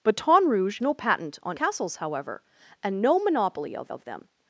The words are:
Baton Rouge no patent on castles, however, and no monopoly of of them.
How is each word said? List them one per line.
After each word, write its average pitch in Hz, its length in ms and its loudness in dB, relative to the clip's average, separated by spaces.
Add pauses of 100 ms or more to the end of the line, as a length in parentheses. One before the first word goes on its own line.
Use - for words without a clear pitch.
Baton 330 440 4
Rouge 202 340 0
no 277 120 0
patent 190 500 -2
on 175 140 -6
castles, 294 420 -4
however, 147 460 -6 (400)
and 196 180 -2
no 294 180 4
monopoly 208 560 0
of 113 160 -10
of - 180 -12
them. 104 220 -14 (220)